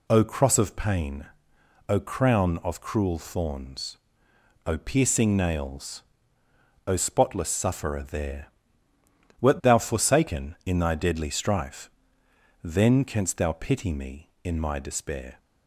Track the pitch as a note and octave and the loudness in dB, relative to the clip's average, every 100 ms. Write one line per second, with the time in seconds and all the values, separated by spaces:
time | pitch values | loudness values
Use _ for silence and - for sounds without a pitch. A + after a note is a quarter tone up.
0 | _ A2+ G#2+ - C3 - G2+ - A2 F#2 | _ 4 4 2 4 4 0 -2 -2 -2
1 | D2 C#2 - _ _ _ _ _ - G#2 | -2 -8 -12 _ _ _ _ _ -2 -2
2 | - - C3 A2 F2+ E2+ F2+ - - A2+ | -2 0 4 4 2 0 -4 -6 -4 0
3 | F#2+ E2 - F#2 D#2+ C#2 C2+ C2+ - - | 0 -2 -6 -4 -4 -6 -10 -12 -12 -14
4 | _ _ _ _ _ _ - E2 - C3+ | _ _ _ _ _ _ -6 -6 -2 0
5 | B2+ - A2 G2+ F2 D#2 C#2 C2+ - - | 2 2 2 4 2 0 -4 -10 -14 -16
6 | _ _ _ _ _ _ _ _ - F2+ | _ _ _ _ _ _ _ _ -4 -2
7 | - - D#3+ F#2+ D#2+ - G2 - D#2+ D2 | 0 2 2 2 -4 -2 -4 -2 -4 -4
8 | C#2+ D2+ D2 C#2+ - _ _ _ _ _ | -6 -6 -6 -8 -16 _ _ _ _ _
9 | _ _ _ _ B2 D3 B2 A#2 - A2+ | _ _ _ _ 2 4 6 4 4 -2
10 | - C#3+ E3 D2+ C#2 E2 - F2+ E2+ D#2+ | 2 2 2 -4 -8 -10 -2 0 2 0
11 | F2 D#2+ D2+ - - G2 C2+ - - _ | 0 0 -4 -4 -2 -2 -4 -12 -20 _
12 | _ _ _ _ _ _ F2 E2+ A2+ C3 | _ _ _ _ _ _ -4 2 4 4
13 | C3+ A2 F#2 - E2+ - - C3+ F#2 C#2+ | 2 -2 -4 -2 -2 -2 -4 -2 -2 -6
14 | C2+ C#2 - _ F2+ E2 D#2 C#2+ C#2 - | -8 -14 -20 _ -4 -2 -2 -4 -6 -10
15 | - C#2+ B1+ - _ _ | -8 -10 -10 -18 _ _